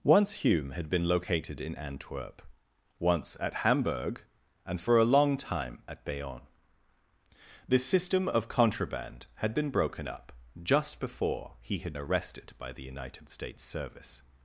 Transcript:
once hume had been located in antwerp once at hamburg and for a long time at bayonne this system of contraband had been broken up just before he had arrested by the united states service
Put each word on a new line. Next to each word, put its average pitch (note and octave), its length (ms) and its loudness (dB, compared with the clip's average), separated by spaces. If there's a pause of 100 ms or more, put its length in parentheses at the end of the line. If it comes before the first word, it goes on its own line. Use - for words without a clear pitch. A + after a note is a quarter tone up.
once F#3+ 380 6
hume D#2 300 2
had D#2 180 -6
been F2 180 2
located E2+ 540 0
in D2+ 140 -6
antwerp C#2 680 -10 (560)
once F2 420 2
at F2 220 -4
hamburg G2+ 580 0 (460)
and F2+ 160 -4
for A#2+ 160 4
a A2+ 80 8
long C#3 320 4
time C2+ 400 -4 (100)
at - 160 -12
bayonne C#2+ 380 -6 (1300)
this B2+ 180 4
system F#3 440 4
of A2+ 180 2
contraband B1+ 880 0
had A#2 180 -2
been D3 180 -2
broken D#2+ 360 0
up - 240 -10 (320)
just C#3+ 380 2
before D2+ 580 -2
he G2 200 -4
had D2+ 180 -6
arrested D2 640 -2
by B1+ 140 -10
the C2 100 -12
united C2 460 -10
states - 340 -10
service - 640 -8 (200)